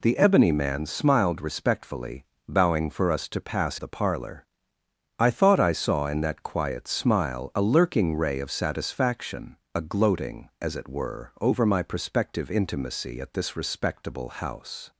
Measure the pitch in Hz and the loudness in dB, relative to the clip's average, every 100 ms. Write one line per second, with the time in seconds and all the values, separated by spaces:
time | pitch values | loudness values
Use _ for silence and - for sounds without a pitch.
0 | 117 - 190 185 98 73 71 69 78 - | 2 4 6 8 6 4 0 -2 -4 0
1 | 147 135 92 82 76 - - 110 - 67 | 2 4 2 0 -6 -2 -2 -2 -6 -10
2 | 60 64 _ _ - 78 90 80 78 - | -8 -10 _ _ -2 2 2 2 -2 0
3 | 92 78 - 98 - 104 80 - - - | 0 0 -2 -8 -4 -2 -2 -4 -10 -2
4 | 101 78 55 - _ _ _ _ _ _ | -2 -2 -6 -12 _ _ _ _ _ _
5 | _ - 120 - 196 185 90 82 - 78 | _ 0 0 6 4 6 4 2 0 0
6 | 73 76 78 76 - 82 73 62 - - | 0 0 -2 -4 -6 -4 -4 -6 -6 0
7 | 127 104 73 62 65 - 101 147 175 123 | 2 2 2 -4 -4 0 4 4 4 2
8 | 87 78 78 67 69 - 80 76 - - | 2 2 0 -2 -4 -4 -2 -2 -6 -2
9 | 127 120 - 65 67 - _ 85 82 101 | -2 -2 -8 -10 -12 -18 _ -8 -4 2
10 | 107 85 62 57 - _ 80 76 - 69 | 2 2 -2 -8 -16 _ -4 -4 -6 -6
11 | 64 55 58 _ 113 127 110 95 85 90 | -4 -6 -12 _ 0 4 4 4 0 -6
12 | - 120 107 - 71 101 98 73 64 - | -2 -2 -2 -4 -2 -2 -2 -2 -6 -6
13 | 64 60 69 95 - - - - 92 - | -8 -8 -6 -6 -4 -6 -8 -4 -4 -4
14 | - 65 62 - 73 53 - - - | -10 -8 -8 -8 -8 -8 -14 -16 -16